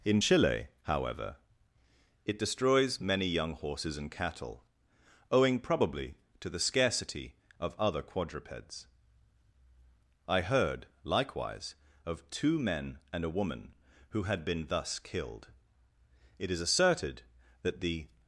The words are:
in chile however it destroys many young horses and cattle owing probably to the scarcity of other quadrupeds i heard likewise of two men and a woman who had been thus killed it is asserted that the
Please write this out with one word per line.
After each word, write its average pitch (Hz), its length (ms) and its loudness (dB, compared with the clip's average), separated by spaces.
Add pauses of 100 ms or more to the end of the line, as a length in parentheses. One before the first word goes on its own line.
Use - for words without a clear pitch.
in 104 180 6
chile 76 500 4 (140)
however 60 540 -2 (880)
it 107 140 -2
destroys 131 640 2
many 95 260 2
young 82 280 0
horses 73 420 -4
and 73 160 -8
cattle 82 500 -6 (640)
owing 127 300 6
probably 78 560 0 (240)
to 98 100 -8
the 85 120 -6
scarcity - 760 0 (240)
of 85 220 -4
other 87 200 2
quadrupeds 76 840 -8 (1400)
i 92 140 2
heard 87 440 0 (160)
likewise 64 720 -2 (320)
of 82 240 -6
two 156 300 0
men 73 380 -2 (140)
and 82 120 -2
a 82 100 -4
woman 69 400 -4 (360)
who 107 120 -2
had 90 220 -2
been 82 240 -2
thus - 320 -2
killed 60 480 -8 (880)
it 92 100 -6
is 87 120 0
asserted 85 640 2 (400)
that 90 180 -2
the 82 260 -2 (220)